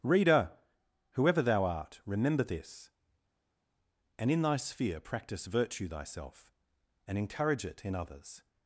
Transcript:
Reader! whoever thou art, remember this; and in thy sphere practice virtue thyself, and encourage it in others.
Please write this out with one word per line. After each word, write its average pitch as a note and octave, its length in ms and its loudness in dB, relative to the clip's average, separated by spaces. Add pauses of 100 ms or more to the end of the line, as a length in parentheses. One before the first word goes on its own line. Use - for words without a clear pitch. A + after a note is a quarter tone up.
Reader! D#3+ 500 6 (580)
whoever D#3+ 320 4
thou A2 200 4
art, E2+ 440 -4
remember B2 360 0
this; - 460 -8 (1300)
and A2+ 100 0
in E3 140 2
thy D3+ 140 2
sphere G2 440 -4
practice - 460 -8
virtue G#2+ 420 -2
thyself, D2+ 640 -12 (560)
and G2 100 -2
encourage D3 460 -2
it E2 220 -10
in F#2+ 100 -2
others. D2 480 -10 (220)